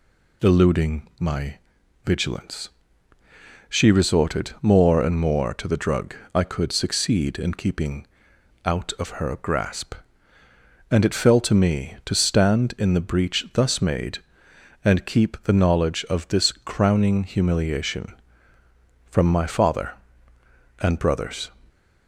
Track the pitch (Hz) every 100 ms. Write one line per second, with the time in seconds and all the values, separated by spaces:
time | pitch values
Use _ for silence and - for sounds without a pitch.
0 | _ _ _ _ 101 90 90 85 80 76
1 | - _ 85 71 71 - _ _ _ _
2 | - 85 - 57 - - - _ _ _
3 | _ _ _ - - - _ - 113 95
4 | 90 90 78 78 - - 107 95 85 82
5 | 67 82 82 73 62 - 80 82 - 65
6 | 50 - - - 87 - 85 - 95 -
7 | - 104 71 - 82 - 98 - 76 69
8 | - _ _ _ _ _ 87 87 - -
9 | 85 - 71 67 - 73 50 - - -
10 | _ _ _ _ _ _ _ _ _ 117
11 | 104 - 123 120 - 101 92 73 67 -
12 | - 98 - 107 98 110 123 - 101 90
13 | 82 90 90 - - - 127 - 90 69
14 | 58 - _ _ _ - - _ 104 90
15 | - 117 107 - - 98 90 85 82 -
16 | - 90 - 98 - - - - 101 104
17 | 101 98 95 101 90 85 80 69 - -
18 | - - _ _ _ _ _ _ _ _
19 | _ - 87 85 85 - 85 73 50 -
20 | _ _ _ _ _ _ _ _ 95 85
21 | 82 69 - - - _ _ _ _ _